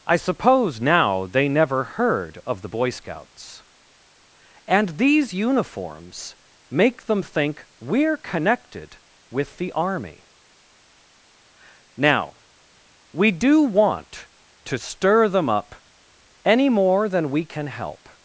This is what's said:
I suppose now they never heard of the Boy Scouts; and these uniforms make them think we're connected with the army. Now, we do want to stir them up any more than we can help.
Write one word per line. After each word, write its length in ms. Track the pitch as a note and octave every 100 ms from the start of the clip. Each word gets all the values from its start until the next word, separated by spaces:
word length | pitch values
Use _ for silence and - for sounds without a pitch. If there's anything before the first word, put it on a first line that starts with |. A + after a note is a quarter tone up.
I 100 | -
suppose 640 | E3+ - F3 A#3+ C4 G#3+ A2+
now 460 | B2+ E3+ A#2+ F#2+ F#2+
they 200 | B2+ C#3
never 360 | C#3+ D#3 C3
heard 560 | B2 - A#3+ A#2+ E2 E2+
of 180 | A#2+ G#2+
the 60 | F#2+
Boy 240 | A2 B2+
Scouts; 720 | A#2+ - D#2+ C#2 - - - _ _ _ _ _ _ _ _ _ - -
and 240 | F#3 G#3
these 420 | D3+ C4+ D4+ B3+
uniforms 1040 | F#3 A3+ C4+ - - F2 D#2 F2 - - - _ _ _
make 360 | C3 A3+ A#3+ -
them 160 | G#3
think 440 | - E3+ D3 D3 - _
we're 360 | A#2 A3+ D#4 D4+
connected 800 | - F3 E3+ A#3+ _ F2 D#2 - _ _ _
with 260 | B2 C#3+ -
the 160 | F3+
army. 540 | - F3+ F#3 F#2 D2 _ _ _ _ _ _ _ _ _ _ _ _ _ _ - - _ -
Now, 380 | D3 B2+ D2+ - _ _ _ _ _ _ _
we 180 | C#3+ G#3+
do 320 | E3+ B3 D#4
want 680 | C#4+ F#3+ G#3 F2 - - - _ _ _
to 140 | - C3
stir 520 | - - F#3+ A3 G#3+
them 200 | F#3 C#3+
up 280 | G#2 - - _ _ _ _ _ _
any 240 | - A#3 C#4
more 400 | A3 F#3+ F#3+ G#3+
than 220 | F3+ D3+
we 140 | C#3+
can 240 | E3 D3+ D3
help. 400 | A#2 F2 C#2+ - -